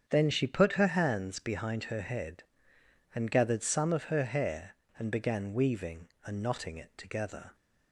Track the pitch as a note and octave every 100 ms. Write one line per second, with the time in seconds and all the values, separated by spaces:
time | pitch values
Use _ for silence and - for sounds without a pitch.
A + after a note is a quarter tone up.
0 | _ D3 D3+ - C3 - G3 - G3 E3+
1 | D#3+ G#2+ F#2+ - A2+ G2 A2 A2+ - A2
2 | F#2 A#2+ E2 E2+ _ _ _ _ _ _
3 | _ A#2+ A2+ B2+ A#2 A2+ - - D#3+ D#3+
4 | - D#3 B2 C#3 A2 D#2 F2+ - _ -
5 | A2+ A2+ A#2+ A2 G2+ G#2+ C3+ A2 F2 E2
6 | E2 _ - G2+ A2+ B2+ - D#2+ D#2 -
7 | F#2 A2 G#2+ - - _ _ _ _